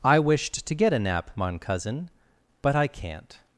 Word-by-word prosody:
"I 135 +4 +8
wished 150 -1 +2
to 160 - -3
get 220 +7 +4
a - - +2
nap, 85 -4 -2
mon 90 -3 -3
cousin, 105 - -5 0.5
but 140 0 +2
I 145 0 +4
can't." 80 - -13
130 Hz, 185 wpm, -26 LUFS, 90-150 Hz, 0.5 s, I